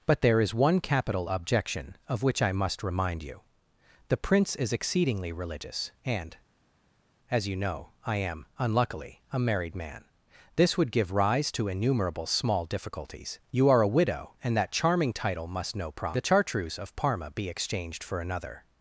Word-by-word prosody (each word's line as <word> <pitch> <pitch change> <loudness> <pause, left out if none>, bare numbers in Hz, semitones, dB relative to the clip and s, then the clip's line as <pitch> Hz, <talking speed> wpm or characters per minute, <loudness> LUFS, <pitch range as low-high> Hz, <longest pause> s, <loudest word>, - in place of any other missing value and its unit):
But 155 -2 +4
there 115 -3 +6
is 110 -1 +1
one 145 +10 +5
capital 115 - 0
objection 95 -3 -1
of - - -3
which 135 -2 +2
I 95 - +4
must 95 +3 -1
remind 90 -4 -2
you. 75 - -12 0.7
The - - +3
prince 195 0 +3
is 125 -4 -2
exceedingly 115 - 0
religious, 85 -2 -6
and, 100 -10 -4 1.0
as 115 -5 +1
you 95 - -3
know, 90 -5 -4 0.2
I 110 -2 -1
am, 85 -6 -4
unluckily, 120 0 -1
a 130 - -1
married 100 -9 0
man. 80 -5 -10 0.5
This 175 +3 +5
would 160 -11 +2
give 110 -6 +1
rise 105 +9 +3
to 110 -4 -1
innumerable 95 - 0
small 105 -2 +2
difficulties. - - -8
You 130 +2 +5
are 125 -4 +8
a 105 - +5
widow, 165 +10 +1
and 120 -3 0
that 105 - +2
charming 165 -6 +3
title 85 -5 -3
must 90 0 -5
no - - -5
problem - - -6
The 125 - -1
Chartreuse 120 - +2
of - - -10
Parma - - -1
be - - -5
exchanged 85 -2 -4
for 90 -2 -4
another. 90 0 -7
105 Hz, 170 wpm, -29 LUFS, 90-130 Hz, 1.0 s, are